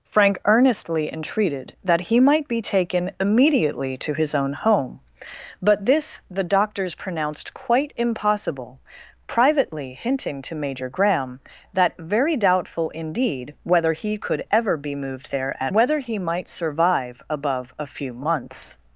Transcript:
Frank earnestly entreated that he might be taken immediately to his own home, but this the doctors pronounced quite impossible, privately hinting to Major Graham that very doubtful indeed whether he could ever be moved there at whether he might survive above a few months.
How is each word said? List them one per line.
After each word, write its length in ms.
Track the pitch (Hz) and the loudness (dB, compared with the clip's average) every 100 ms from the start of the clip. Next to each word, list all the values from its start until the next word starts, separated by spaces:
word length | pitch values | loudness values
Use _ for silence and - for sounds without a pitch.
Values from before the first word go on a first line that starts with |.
| _ | _
Frank 320 | 214 202 196 | 4 4 2
earnestly 680 | - 226 262 226 - 165 151 | 2 4 4 2 0 -2 -2
entreated 640 | 160 156 - 196 135 - _ | -4 -6 0 0 -2 -8 _
that 180 | 185 170 | 0 0
he 180 | 180 233 | 4 4
might 280 | 262 311 285 | 6 4 0
be 160 | 233 | -4
taken 480 | 208 196 175 180 180 - | 0 0 2 -2 -2 -2
immediately 800 | 202 220 294 285 151 143 135 131 | 2 4 4 4 0 -2 -6 -4
to 180 | - | -4
his 180 | 143 156 | -2 0
own 180 | 143 139 | 0 -2
home, 480 | 143 220 190 131 - _ _ - - - - | -2 2 2 0 -10 _ _ -18 -18 -18 -2
but 240 | 185 208 | 2 2
this 360 | 202 302 - - _ | 4 2 2 -4 _
the 120 | 180 | -6
doctors 520 | 180 196 208 - 185 | 0 2 2 -2 -6
pronounced 580 | - - 165 151 - - | -6 -6 -4 -4 -4 -10
quite 400 | - - 240 294 | -12 0 0 0
impossible, 840 | - 240 220 208 208 - 135 120 127 _ - - _ - | -2 -2 0 0 0 -2 -6 -12 -16 _ -20 -20 _ -4
privately 680 | - 269 302 - 156 131 | 2 4 4 -2 -4 -8
hinting 480 | 131 233 269 170 139 | -6 -2 -2 -2 -6
to 140 | - | -6
Major 340 | 160 143 131 127 | -4 -4 -4 -6
Graham 500 | 135 202 165 131 127 - - _ | 0 2 2 -2 -10 -18 -20 _
that 200 | - 180 - | 0 0 0
very 380 | 165 214 302 | -2 0 2
doubtful 540 | 294 196 185 - - 160 | 2 4 4 0 -2 -4
indeed 680 | 165 160 175 254 135 123 - | -4 -6 -2 -2 -2 -8 -12
whether 300 | 160 175 160 | 2 2 2
he 240 | 160 208 214 | -2 -4 -4
could 280 | - 151 - | -4 -4 0
ever 240 | 220 226 | 0 2
be 200 | 156 143 | -2 -4
moved 360 | 143 135 131 - | -6 -6 -8 -6
there 240 | 135 135 - | -4 -4 -4
at 100 | 131 | 0
whether 280 | 202 247 302 | 2 2 0
he 220 | 240 214 | -2 -4
might 280 | 170 175 - | -2 -4 -2
survive 760 | - 165 147 175 156 123 123 - | -2 -2 2 2 2 -2 -14 -8
above 420 | 151 143 131 123 - | -4 -2 -4 -6 -10
a 80 | 143 | -10
few 260 | - 135 | -6 -8
months. 640 | 120 147 156 117 - - - _ | -4 -2 -2 -2 -2 -2 -4 _